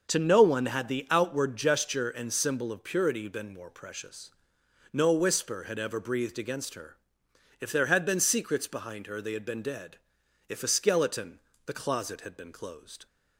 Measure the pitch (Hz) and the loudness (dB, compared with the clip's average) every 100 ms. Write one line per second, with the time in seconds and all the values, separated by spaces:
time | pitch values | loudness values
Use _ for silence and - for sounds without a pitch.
0 | - 160 160 202 202 127 123 131 117 131 | 0 0 6 10 10 8 0 -2 -2 -4
1 | 139 165 170 143 135 113 147 147 - 139 | 2 4 4 2 0 2 2 2 0 -2
2 | 120 123 120 - 147 131 120 107 - 175 | -4 -6 -4 -2 0 -2 -6 -8 -4 0
3 | 175 120 104 107 104 95 87 - 95 - | 0 0 -6 -8 -10 -12 -16 -16 -14 -12
4 | - - - _ _ _ _ _ - 135 | -14 -16 -18 _ _ _ _ _ -6 2
5 | 160 160 180 - - 101 87 110 110 113 | 4 4 4 2 -2 -10 -6 -6 -4 -4
6 | 110 123 120 - 107 135 135 - 78 - | -2 -2 -2 -4 -6 -6 -8 -12 -16 -20
7 | _ _ _ _ _ _ 120 147 131 185 | _ _ _ _ _ _ -2 0 4 2
8 | 165 185 - 233 - 143 - 123 113 107 | 2 2 2 0 0 -4 -2 -8 -8 -10
9 | 101 104 107 110 104 113 131 131 87 - | -8 -8 -4 -6 -6 -6 -6 -8 -14 -20
10 | _ _ _ _ _ 110 120 - 202 180 | _ _ _ _ _ -6 0 2 4 4
11 | 139 - 90 80 _ _ - - - 127 | 2 -2 -8 -14 _ _ -12 -6 -2 -2
12 | 107 92 101 90 85 - 98 78 - - | -2 -10 -12 -14 -16 -12 -12 -12 -18 -20
13 | - _ _ | -20 _ _